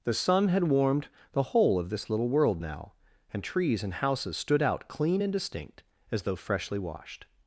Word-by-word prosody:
The 115 - 0
sun 185 - +3
had 185 -1 +3
warmed 135 -1 +3 0.3
the 135 -2 +2
whole 135 - +4
of 90 0 -5
this 105 -1 -5
little 115 +2 0
world 135 - +3
now 75 -3 -9 0.4
and 100 - -6
trees 150 - 0
and 95 -3 -5
houses 135 +3 -1
stood 145 0 +2
out 150 - 0
clean 175 +6 0
and 200 -1 0
distinct 195 -2 -6 0.3
as - - -2
though - - -2
freshly 100 - -3
washed. 85 -5 -9
135 Hz, 195 wpm, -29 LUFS, -, 0.4 s, whole